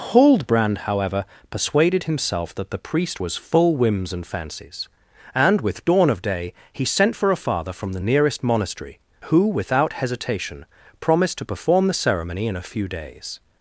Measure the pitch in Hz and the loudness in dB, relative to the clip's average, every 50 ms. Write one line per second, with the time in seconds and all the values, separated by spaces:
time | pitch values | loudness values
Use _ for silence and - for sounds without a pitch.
0 | - - - 240 277 294 277 190 123 - 117 113 110 104 104 98 - 107 104 101 | -10 4 6 8 8 8 6 4 2 2 2 2 2 0 -2 -2 -2 -2 0 0
1 | 98 92 95 98 98 _ - - - _ - 101 - - - 147 165 175 180 185 | 0 0 -2 -4 -6 _ -16 -20 -20 _ -8 -6 -6 0 2 2 2 4 2 -2
2 | - 165 160 139 - - 98 87 85 82 - - 98 _ - 95 - - - 160 | -2 -2 -4 -4 -4 -4 -4 -4 -6 -6 -6 -10 -8 _ -8 -10 -8 -4 -4 -2
3 | 185 175 - - 95 85 - - - - - 165 170 170 160 131 120 113 107 95 | -2 -4 -6 -6 -6 -6 -6 -8 -6 0 2 4 4 4 2 2 2 2 2 0
4 | 92 90 92 90 87 - - 90 80 76 - - - - - - - _ _ _ | -4 -6 -6 -8 -8 -8 -8 -8 -8 -10 -12 -14 -16 -18 -14 -14 -14 _ _ _
5 | _ _ _ - - - - 131 135 175 208 190 117 101 - - _ - 175 196 | _ _ _ -20 -20 -8 -2 2 2 4 4 2 0 -2 -4 0 _ 2 4 4
6 | 180 147 113 92 - 107 95 87 87 90 _ - - _ _ - 135 - - - | 4 4 2 0 -2 -4 -4 -2 -4 -8 _ -14 -20 _ _ -4 -4 -2 2 2
7 | 196 226 214 - 208 196 185 - - 131 104 85 80 90 90 - - 98 95 92 | 2 2 2 0 0 0 0 0 0 -2 -2 -2 -2 -6 -8 -6 -6 -6 -6 -4
8 | 92 107 127 147 147 147 - - - 120 117 110 101 - - - 73 69 - _ | 0 2 2 4 2 2 0 -2 0 0 0 0 0 -4 -6 -10 -12 -14 -14 _
9 | _ _ _ _ - - 156 170 196 214 196 123 95 - 127 131 151 - - - | _ _ _ _ -2 2 4 4 4 4 0 -2 -2 0 2 2 2 0 -2 -4
10 | 135 120 123 - - - 90 - - - 76 71 71 _ _ _ _ - _ _ | -4 -4 -4 -6 -4 -4 -4 -4 -6 -10 -10 -14 -16 _ _ _ _ -20 _ _
11 | - - 160 170 180 175 - - - - 101 - - - 175 185 190 190 170 - | 0 2 2 4 2 0 -2 -8 -6 -8 -8 -4 2 2 4 4 4 2 0 0
12 | - 135 101 87 85 85 85 92 110 113 95 90 87 - - 110 101 90 90 82 | 0 2 2 2 -2 -4 -4 -4 -2 -2 -4 -4 -8 -6 -6 -4 -4 -4 -6 -8
13 | 78 67 62 - - - - - _ _ _ _ | -10 -12 -14 -16 -16 -16 -16 -16 _ _ _ _